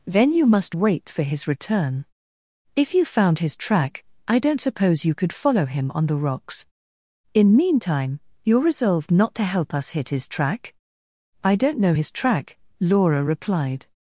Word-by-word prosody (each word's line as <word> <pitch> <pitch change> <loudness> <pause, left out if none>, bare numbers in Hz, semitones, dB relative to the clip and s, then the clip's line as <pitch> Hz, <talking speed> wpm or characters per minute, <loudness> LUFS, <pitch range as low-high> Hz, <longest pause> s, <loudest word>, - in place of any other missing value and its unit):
"Then 215 - +3
you 330 -2 +3
must 205 -7 +3
wait 185 -1 0
for 160 - -4
his 150 +1 -3
return. 145 -3 -2 0.7
If 285 +5 0
you 365 -1 +5
found 185 - +2
his 160 -4 -1
track, 165 -11 -1 0.2
I 235 +3 +3
don't 295 0 0
suppose 185 - +1
you 160 -2 +1
could 175 +2 -3
follow 255 - +1
him 135 0 -4
on 155 +1 0
the 155 - -1
rocks." 145 -3 -3 0.7
"In 210 0 +6
meantime, 160 - 0 0.2
you're 235 +4 +4
resolved 205 - 0
not 205 +6 +3
to 220 - -2
help 180 -6 -2
us 140 -1 -2
hit 150 -6 -5
his 135 -2 -3
track?" 160 - -4 0.7
"I 195 +1 +3
don't 270 +6 0
know 185 -5 +3
his 155 -1 +1
track," 255 -3 -2 0.2
Laura 175 -6 +2
replied. 150 -4 -3
180 Hz, 170 wpm, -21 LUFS, 150-225 Hz, 0.7 s, In